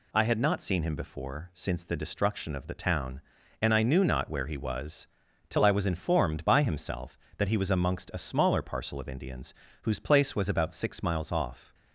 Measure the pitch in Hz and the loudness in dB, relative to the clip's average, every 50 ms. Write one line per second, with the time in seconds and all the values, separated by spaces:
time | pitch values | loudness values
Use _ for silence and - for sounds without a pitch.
0 | _ _ - 107 110 117 117 107 127 131 135 - - - 95 90 78 82 78 71 | _ _ 0 0 2 2 2 0 0 -2 -2 -2 -2 0 0 0 0 0 -2 -4
1 | 69 - - 69 67 67 67 76 87 87 _ - - 101 87 87 - - 87 76 | -6 -8 -8 -8 -8 -6 -8 -8 -10 -12 _ -6 -2 -2 -2 -2 -2 -4 -4 -4
2 | - - - - 101 104 - - - 82 73 71 71 76 73 - - 98 85 76 | -2 -4 -2 0 -2 -2 -2 -4 -8 -6 -6 -6 -6 -8 -8 -4 -2 0 0 0
3 | 65 65 65 69 _ _ _ _ _ _ - _ - 110 110 110 110 117 151 185 | -2 -6 -8 -10 _ _ _ _ _ _ -6 _ 0 2 4 4 4 4 4 4
4 | 196 131 78 67 - - 78 71 65 76 78 67 65 65 64 64 69 76 - - | 4 4 2 0 0 -2 -2 -4 -2 -2 -4 -4 -4 -4 -4 -4 -6 -6 -8 -10
5 | - _ _ _ _ _ _ _ _ _ - 156 127 104 98 101 92 101 87 - | -12 _ _ _ _ _ _ _ _ _ 2 6 6 6 6 4 2 2 0 0
6 | - - 175 175 107 80 78 78 - 101 113 143 143 117 80 71 - - 62 60 | 0 2 4 4 4 2 0 0 2 2 4 4 4 2 0 -2 -4 -6 -6 -6
7 | 64 - - _ - _ - - 101 95 110 101 95 90 98 90 90 90 92 87 | -8 -12 -14 _ -20 _ -4 -2 0 0 2 0 2 2 2 2 2 2 0 -2
8 | - - - 98 - - - 135 170 185 127 82 - - - 65 - - 73 69 | 0 0 0 0 0 0 2 2 2 4 2 0 -2 -2 -6 -6 -4 -4 -6 -6
9 | 65 69 67 65 67 65 64 64 65 - - - - - - _ - 113 104 - | -6 -6 -8 -8 -8 -8 -8 -8 -10 -12 -14 -16 -20 -20 -20 _ -2 -2 -2 -2
10 | - - 151 143 143 - - 107 95 98 87 82 80 80 - - - 110 - - | 2 4 4 4 4 2 0 0 0 0 2 0 0 0 -2 -4 -4 -4 -4 -2
11 | - 90 82 80 78 - 87 82 69 62 62 - - - _ _ _ _ | -2 0 0 0 -2 -2 -2 -2 -2 -2 -6 -16 -20 -20 _ _ _ _